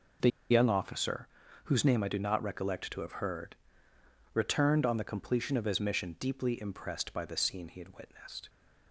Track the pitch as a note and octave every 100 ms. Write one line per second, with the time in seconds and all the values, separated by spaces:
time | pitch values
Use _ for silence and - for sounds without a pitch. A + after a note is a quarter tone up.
0 | _ _ B2+ - _ A#2 B2 G2 - -
1 | - - - - - - - B2+ C#3+ A#2+
2 | G2 G2 G2+ G#2+ G#2 - G2 F#2 - -
3 | E2 - G2 E2+ F2+ - - - - -
4 | - _ - A2+ G#2+ - D3 D3+ C3 A2+
5 | G2+ G#2 - B2 - C3+ G#2+ F#2 G2+ G2+
6 | F#2 D#2 C3 C3+ B2+ B2 G2+ F#2+ F#2+ E2+
7 | - - E2 E2 - F#2 E2 F2+ E2+ -
8 | D2 - - - - _ _ _ -